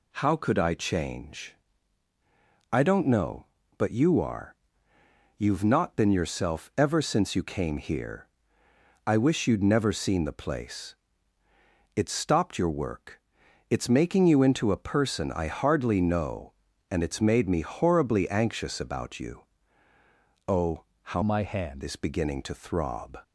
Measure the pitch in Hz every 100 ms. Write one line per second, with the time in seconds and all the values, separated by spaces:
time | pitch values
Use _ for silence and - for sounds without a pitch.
0 | _ - 143 156 - 98 85 82 - 87
1 | 69 62 67 - - _ _ _ _ _
2 | _ _ _ _ _ _ _ 120 143 196
3 | 139 117 69 - - _ _ _ 101 107
4 | 165 139 67 58 - _ _ _ _ _
5 | _ _ _ _ 104 92 104 143 180 -
6 | 104 95 82 - 87 80 - - 147 160
7 | - 110 95 98 - - 82 73 - 71
8 | 57 55 - _ _ _ _ _ _ _
9 | - 110 135 165 - 107 98 110 107 95
10 | - 92 76 - - 64 60 - - _
11 | _ _ _ _ _ _ _ _ _ -
12 | 95 - - 156 180 - 87 71 67 -
13 | - - _ _ _ _ _ 113 - 123
14 | 175 196 180 143 135 127 113 90 - 147
15 | 135 - 73 78 78 - 135 156 123 101
16 | 87 87 71 55 - _ _ _ _ 90
17 | 82 - 107 117 92 85 78 - 170 175
18 | 127 107 90 101 113 - 80 - 64 67
19 | 62 - 58 58 _ _ _ _ _ _
20 | _ _ _ _ - 92 85 80 _ _
21 | - 92 107 104 98 104 82 67 71 -
22 | 80 73 76 67 - 71 - 87 69 58
23 | - - _